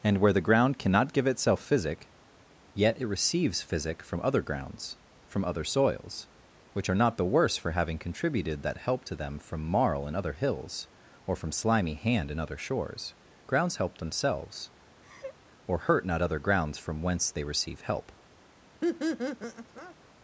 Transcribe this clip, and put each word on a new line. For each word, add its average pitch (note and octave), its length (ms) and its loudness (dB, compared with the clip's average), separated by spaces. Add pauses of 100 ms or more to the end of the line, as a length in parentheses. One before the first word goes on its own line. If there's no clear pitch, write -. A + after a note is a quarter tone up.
And G2+ 140 4
where G2 160 8
the F#2+ 80 6
ground A2+ 380 6
cannot G#2 340 4
give C3 140 4
itself A#2 340 2
physic, E2+ 480 0 (640)
yet G#2 260 4
it B2+ 60 -2
receives A2+ 560 0
physic D#2+ 400 -4
from - 220 -4
other C3 180 2
grounds, - 560 -8 (300)
from F#2+ 180 -2
other E2+ 180 -2
soils, - 640 0 (460)
which - 160 -4
are F#2+ 60 2
not A2+ 220 2
the F2+ 80 2
worse C3 300 2
for - 160 -4
having E2 280 0
contributed F2 640 -2
that D2 140 -2
help - 280 -2
to F2 140 -8
them D2 220 -8
from D#2 280 -6
marl E2+ 400 2
in D2+ 80 -6
other F2 180 -2
hills, F#2 540 -4 (400)
or F#2 80 0
from D#2+ 160 -6
slimy G2+ 440 2
hand F2 360 0
in D2+ 80 -4
other D2 180 -4
shores, - 580 -6 (300)
grounds E3+ 300 0
help - 220 -2
themselves, - 760 -4 (960)
or F2 120 0
hurt - 280 2
not E2+ 160 2
other D#2+ 160 0
grounds D#2 400 0
from D#2 240 -6
whence F2 280 0
they D#2 120 -4
receive - 380 -6
help. - 300 -4 (2000)